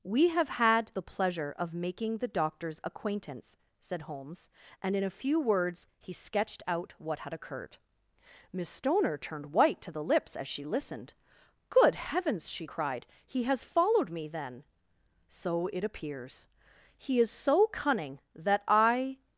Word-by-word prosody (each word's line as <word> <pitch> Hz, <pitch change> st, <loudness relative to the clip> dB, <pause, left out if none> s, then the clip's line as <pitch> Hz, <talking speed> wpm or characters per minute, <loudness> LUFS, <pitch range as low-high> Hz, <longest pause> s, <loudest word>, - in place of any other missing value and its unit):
"We 265 Hz, -, +5 dB
have 335 Hz, -2 st, +2 dB
had 225 Hz, -1 st, +5 dB
the 190 Hz, -, -3 dB
pleasure 170 Hz, -6 st, -2 dB
of 170 Hz, -1 st, -4 dB
making 185 Hz, +6 st, -3 dB
the 245 Hz, -, -2 dB
Doctor's 155 Hz, -3 st, -2 dB
acquaintance," 205 Hz, +5 st, -6 dB, 0.2 s
said 175 Hz, -4 st, -5 dB
Holmes, 150 Hz, +2 st, -8 dB, 0.3 s
and 195 Hz, 0 st, 0 dB
in 195 Hz, -, +1 dB
a 190 Hz, -1 st, -3 dB
few 280 Hz, +9 st, +1 dB
words 180 Hz, -, +1 dB
he -, -, -12 dB
sketched 210 Hz, +4 st, -1 dB
out 175 Hz, 0 st, -3 dB
what 155 Hz, -1 st, -5 dB
had -, -, -9 dB
occurred. 160 Hz, -, -10 dB, 0.7 s
Miss 175 Hz, -3 st, -4 dB
Stoner 310 Hz, -, +2 dB
turned 145 Hz, +1 st, -9 dB
white 270 Hz, -, +6 dB
to 180 Hz, -, -8 dB
the 155 Hz, -1 st, -6 dB
lips -, -, +2 dB
as 135 Hz, -, -6 dB
she 145 Hz, +1 st, -3 dB
listened. 255 Hz, -, -4 dB, 0.6 s
"Good -, -, +8 dB
heavens!" 360 Hz, -4 st, -1 dB
she -, -, -4 dB
cried, -, -, -4 dB, 0.2 s
"he 255 Hz, -2 st, -2 dB
has 265 Hz, 0 st, +1 dB
followed 370 Hz, -, +4 dB
me, 160 Hz, -2 st, -7 dB
then." 140 Hz, -5 st, -8 dB, 0.6 s
"So 170 Hz, -, -1 dB
it 185 Hz, 0 st, -5 dB
appears." 145 Hz, -, -4 dB, 0.5 s
"He 260 Hz, -3 st, -1 dB
is 230 Hz, -2 st, +6 dB
so 320 Hz, -, +5 dB
cunning 210 Hz, -, -1 dB
that 200 Hz, +6 st, +1 dB
I 245 Hz, +5 st, +5 dB
190 Hz, 160 wpm, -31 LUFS, 160-245 Hz, 0.7 s, Good